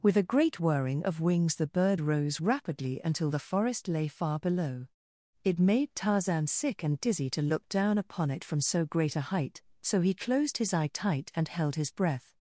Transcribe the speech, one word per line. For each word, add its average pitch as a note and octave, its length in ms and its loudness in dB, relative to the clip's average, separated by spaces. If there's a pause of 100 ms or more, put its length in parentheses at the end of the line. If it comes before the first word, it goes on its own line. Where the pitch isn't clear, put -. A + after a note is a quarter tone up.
With G3+ 140 6
a G3+ 60 4
great D4 360 2
whirring C#3+ 460 0
of D#3+ 160 -2
wings E3+ 360 2
the D#3 100 0
bird F#3 340 2
rose D3 420 0
rapidly D#3 640 -2
until D#3+ 280 0
the D3 80 -2
forest A3 480 -2
lay D#3 200 0
far D3+ 320 -4
below. D3+ 460 -2 (580)
It F3 160 0
made G#3+ 360 4
Tarzan F#3 500 0
sick - 380 -4
and D3 180 0
dizzy C#3+ 300 -2
to D#3 100 -2
look D3 260 0
down G3+ 300 0
upon F3 320 -2
it C3+ 160 -4
from D3+ 160 -2
so E3+ 240 0
great D#3 300 0
a D3+ 60 0
height, C#3 420 -4 (200)
so F#3+ 180 0
he F#3 120 2
closed C4+ 440 -2
his A3 160 -2
eye D#3 160 0
tight D#3 440 -4
and D#3+ 140 0
held D#3 300 -2
his D3+ 160 -4
breath. D#3 420 -2 (180)